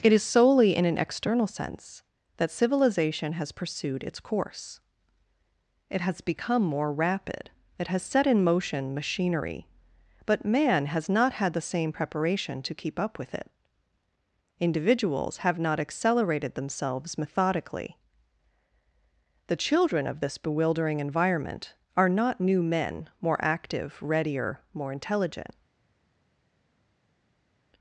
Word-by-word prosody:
It 225 - +9
is 215 -1 +7
solely 240 -6 +7
in 175 +1 +3
an 170 - +2
external 225 0 0
sense - - -10 0.3
that 165 -1 +1
civilization 170 - +2
has 155 -4 -5
pursued 145 -6 -5
its - - -9
course. - - -5 1.1
It 190 - -2
has 185 -1 -3
become 240 +8 0
more 150 -4 0
rapid, 175 +6 -2 0.3
it 175 -1 -4
has 185 0 -1
set 275 +7 +2
in 235 -7 +5
motion 160 -6 +1
machinery. 170 +4 -2 0.6
But 215 -2 +1
man 245 - +3
has 160 +3 -3
not 240 +6 +4
had 190 -5 0
the 170 - -2
same 165 -2 -2
preparation 155 -2 -2
to 165 - -5
keep 160 +2 -7
up 215 +3 -3
with - - -10
it: - - -8 1.1
individuals 170 - +1
have 175 -2 +1
not 160 -2 0
accelerated 155 - +1
themselves 135 +3 -5
methodically; 170 +3 -2 1.5
the - - +1
children 315 - +2
of 150 - -5
this 140 0 -3
bewildering 160 -1 0
environment 165 +2 -1 0.2
are 185 0 +6
not 225 +4 +1
new 185 0 +3
men, 165 -1 -2
more 160 -2 0
active, 155 +2 -2
readier, 155 -3 -2
more 140 -3 -5
intelligent. 185 +4 -4
170 Hz, 125 wpm, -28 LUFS, 155-200 Hz, 1.5 s, It